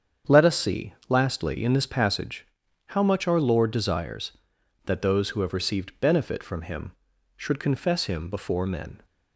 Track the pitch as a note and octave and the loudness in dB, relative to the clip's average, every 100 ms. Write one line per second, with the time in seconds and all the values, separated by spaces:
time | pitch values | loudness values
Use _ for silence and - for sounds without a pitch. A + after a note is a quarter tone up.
0 | _ _ - C#3+ E3 - - D#2 - - | _ _ 6 8 8 2 -2 -4 -8 -16
1 | - B2+ C3+ - D#2 C2+ A#2+ C3+ - - | 0 2 2 -2 -4 -2 0 0 0 0
2 | G#2 - - - _ _ _ _ _ G3+ | 0 0 -6 -12 _ _ _ _ _ 0
3 | G3 F#3+ F3+ E3+ C3 A#2 A2+ A2+ G2+ F2 | 2 0 2 2 4 4 4 0 -2 -2
4 | D2 G#1+ - _ _ _ _ _ - F#2 | -4 -10 -12 _ _ _ _ _ -4 0
5 | G2 G2 G2 G#2+ F#2 F#2 - G2 F2+ _ | 2 2 0 -2 -2 -2 -2 -4 -6 _
6 | C#3+ E3+ - - - F2 E2 D#2+ F2 _ | 2 2 0 -8 -6 -10 -8 -10 -10 _
7 | _ _ _ _ - C#3 D3 C3 F3 F3 | _ _ _ _ -4 -2 0 -2 0 -2
8 | - E2 F2 G2+ - F2+ F#2+ E2+ - - | -2 -4 -4 -8 -4 -2 -2 -4 -8 -16
9 | _ _ _ | _ _ _